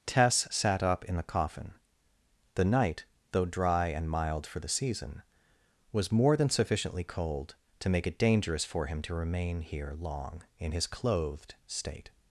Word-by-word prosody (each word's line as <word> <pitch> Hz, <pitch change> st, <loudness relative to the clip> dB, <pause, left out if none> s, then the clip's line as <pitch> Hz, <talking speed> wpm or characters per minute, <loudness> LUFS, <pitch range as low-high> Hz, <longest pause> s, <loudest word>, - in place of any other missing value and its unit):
Tess 125 Hz, -2 st, +6 dB
sat 95 Hz, -3 st, +2 dB
up 90 Hz, -1 st, +2 dB
in 90 Hz, -, -3 dB
the 85 Hz, -, -3 dB
coffin. -, -, -3 dB, 0.8 s
The 95 Hz, -, +3 dB
night, 105 Hz, -4 st, +2 dB, 0.3 s
though 95 Hz, -1 st, +2 dB
dry 85 Hz, -1 st, +2 dB
and 80 Hz, 0 st, -3 dB
mild 80 Hz, -2 st, -2 dB
for -, -, -8 dB
the -, -, -10 dB
season, -, -, -2 dB, 0.7 s
was 100 Hz, -4 st, 0 dB
more 135 Hz, +7 st, +6 dB
than 150 Hz, -2 st, +4 dB
sufficiently 110 Hz, -7 st, +1 dB
cold 75 Hz, -6 st, -6 dB, 0.2 s
to -, -, -2 dB
make 90 Hz, -1 st, +2 dB
it -, -, -5 dB
dangerous 105 Hz, -9 st, +4 dB
for -, -, -3 dB
him 75 Hz, -2 st, -5 dB
to 85 Hz, +2 st, -5 dB
remain 85 Hz, +1 st, -3 dB
here 75 Hz, -3 st, -8 dB
long, 75 Hz, -5 st, -8 dB
in 80 Hz, -, -5 dB
his 85 Hz, -1 st, 0 dB
clothed 75 Hz, -2 st, -2 dB
state. -, -, -6 dB
85 Hz, 165 wpm, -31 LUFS, 80-100 Hz, 0.8 s, Tess